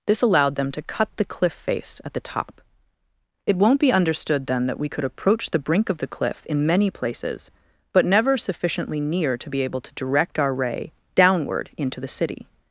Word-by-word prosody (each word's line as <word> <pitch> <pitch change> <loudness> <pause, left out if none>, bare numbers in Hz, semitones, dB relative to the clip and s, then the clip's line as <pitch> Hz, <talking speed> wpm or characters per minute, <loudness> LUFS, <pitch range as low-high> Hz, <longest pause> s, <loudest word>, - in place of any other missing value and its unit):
This 210 0 +3
allowed 145 - +4
them 140 0 -1
to 150 - -4
cut 215 +8 -2
the 210 - +1
cliff 180 -3 -1
face - - -4
at - - -10
the - - -2
top. - - -7 0.8
It 200 - +3
won't 215 +9 +5
be 275 -3 +5
understood 160 - +1
then 125 0 0
that 125 - -4
we 150 0 -2
could 145 - -5
approach 195 - +1
the 165 - +1
brink 170 +10 +1
of 190 - 0
the - - -4
cliff - - -4
in 150 -1 0
many 190 +5 +3
places, 120 -8 -6 0.4
but - - +6
never 225 +8 +4
sufficiently 175 -7 -2
near 150 -3 0
to 145 - -10
be 135 0 -1
able 130 -1 -3
to - - -14
direct 140 +5 0
our 140 -3 +2
ray 130 +3 -4 0.2
downward 180 -4 +4
into 135 -4 -3
the - - -6
city. - - -3
155 Hz, 205 wpm, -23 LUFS, 140-190 Hz, 0.8 s, but